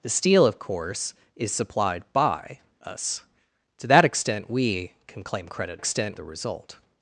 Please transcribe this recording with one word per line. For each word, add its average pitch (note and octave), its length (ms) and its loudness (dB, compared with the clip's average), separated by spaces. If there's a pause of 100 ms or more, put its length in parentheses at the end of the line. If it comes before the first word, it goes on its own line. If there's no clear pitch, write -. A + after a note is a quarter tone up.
The B2 60 -8
steel, F3+ 360 6
of A2 140 2
course, E2+ 540 -6 (220)
is A2 160 -4
supplied G2 520 -2 (100)
by C3 460 0 (240)
us. - 400 -8 (560)
To A#2+ 80 -8
that D#3 180 8
extent G#2 440 -2
we G#2+ 440 0 (140)
can G#2 160 -16
claim F#2 240 -8
credit F2 340 -8
extent - 440 -4
the D#2+ 100 -14
result. D#2+ 540 -10 (240)